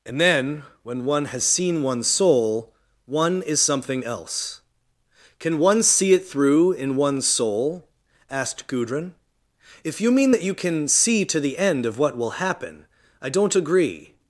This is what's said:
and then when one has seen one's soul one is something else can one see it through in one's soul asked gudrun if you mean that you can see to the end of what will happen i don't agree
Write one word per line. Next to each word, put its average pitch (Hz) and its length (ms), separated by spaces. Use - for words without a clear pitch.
and 120 140
then 151 440
when 123 220
one 147 200
has 127 180
seen 175 400
one's 123 240
soul 113 640
one 165 380
is 151 180
something 135 420
else - 580
can 160 180
one 196 240
see 190 320
it 180 140
through 147 460
in 135 220
one's 139 300
soul 127 640
asked 135 380
gudrun 135 460
if 165 180
you 233 100
mean 262 200
that 220 100
you 190 120
can 160 340
see 220 380
to 156 140
the 139 180
end 160 280
of 113 120
what 135 200
will 117 140
happen 85 540
i 135 80
don't 196 260
agree 156 600